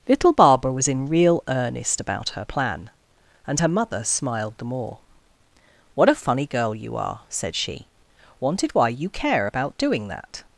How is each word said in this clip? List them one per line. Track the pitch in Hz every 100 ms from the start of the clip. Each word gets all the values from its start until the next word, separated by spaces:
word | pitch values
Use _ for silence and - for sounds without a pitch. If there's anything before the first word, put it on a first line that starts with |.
| -
Little | 269 359
Barbara | 320 160 131 131
was | 131 135
in | 131 139
real | 165 175 170 -
earnest | 131 123 120 - -
about | - 101 110
her | -
plan | 101 - 127 82 - _ _ _ _ _ -
and | 147
her | 170
mother | 185 233 101
smiled | 113 - 135 113 107 110
the |
more. | 120 127 110 113 _ _ _ _ _ _ _ _ _
What | - 190
a |
funny | - - 127 143
girl | 123 113
you | 107 113 113
are, | 95 110 _
said | - 90
she. | - - - - _ _ _ - _
'Wanted | 127 185 320
why | 190 117
you | 123 180
care | - 302 185
about | 101 127 139 -
doing | 285 170 104
that? | 85 - - -